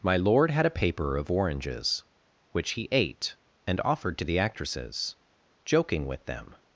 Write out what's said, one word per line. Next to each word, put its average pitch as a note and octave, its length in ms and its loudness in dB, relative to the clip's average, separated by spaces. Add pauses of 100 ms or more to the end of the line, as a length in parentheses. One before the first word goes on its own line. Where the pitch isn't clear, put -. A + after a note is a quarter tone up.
My F#2 140 4
lord A2+ 320 4
had D#3 160 2
a E3 60 2
paper D#2 440 0
of D2 140 -2
oranges, C#2+ 720 -2 (500)
which E2+ 180 0
he A2+ 200 -6
ate - 440 0 (320)
and F#2 180 2
offered C3 320 -2
to - 80 -2
the E2 140 2
actresses, C#2 760 -4 (480)
joking A#2 440 2
with C2 180 -6
them. - 300 -10 (200)